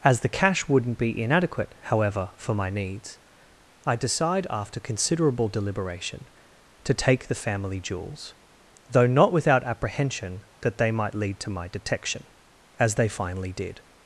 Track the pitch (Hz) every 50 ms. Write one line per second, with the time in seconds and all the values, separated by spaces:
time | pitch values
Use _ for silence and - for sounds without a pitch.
0 | - 143 127 113 - 120 - - 190 190 185 - - - 139 135 117 120 117 -
1 | 120 113 - - 113 117 147 180 180 170 - - - - - - - - 120 110
2 | 107 101 101 104 92 92 - - - - 110 104 98 92 98 104 98 92 95 104
3 | - - - - - - - - - - - - - - - - - 143 120 113
4 | - 117 - - 165 165 185 196 185 - - 107 101 - - 117 - - 110 104
5 | - - 165 165 165 147 123 120 117 104 - 113 101 101 98 104 95 90 87 87
6 | - - - - - - - - - - - - _ _ - - - - 127 -
7 | - 135 131 127 - - 123 - - 113 104 98 98 95 95 95 90 - 95 87
8 | 85 - 147 - - - - _ - _ - _ - - - - _ - - 127
9 | 123 123 127 139 170 220 180 165 - 160 135 127 123 123 117 - - 104 - -
10 | 143 135 - - 110 92 92 101 - - - - - 127 - - 117 113 110 113
11 | 107 101 - 104 104 98 98 - - 113 98 90 87 90 - 101 - - 120 -
12 | - - - - - - - - _ _ _ _ _ _ _ - 123 113 104 -
13 | 120 104 - - 98 90 90 92 92 92 92 - 95 87 - - - - - _
14 | _